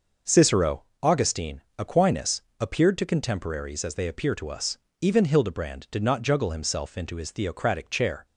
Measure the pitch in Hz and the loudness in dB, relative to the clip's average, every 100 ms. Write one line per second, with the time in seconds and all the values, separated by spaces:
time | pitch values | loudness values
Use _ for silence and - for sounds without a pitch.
0 | _ _ - - 156 101 80 71 _ _ | _ _ 4 6 6 4 2 0 _ _
1 | 143 165 113 - 80 71 _ - 107 165 | 0 2 0 -2 -8 -10 _ -12 0 4
2 | 190 - - - _ _ - - 170 190 | 4 2 -2 -6 _ _ -6 2 2 2
3 | 180 160 123 98 85 78 71 73 85 85 | -2 -2 -2 -4 -4 -6 -6 -6 -6 -4
4 | 87 - 147 110 76 71 - - _ _ | -4 -2 -4 -2 -6 -6 -8 -8 _ _
5 | 180 226 170 151 104 82 76 69 - 107 | 2 4 4 4 2 -4 -6 -8 -8 -2
6 | 110 135 120 143 101 80 76 80 73 - | 0 0 0 0 0 -2 -4 -4 -6 -8
7 | 85 82 80 - 95 - 120 85 - - | -8 -8 -8 -4 -4 -2 -2 -2 -4 -2
8 | 113 73 _ | -2 -2 _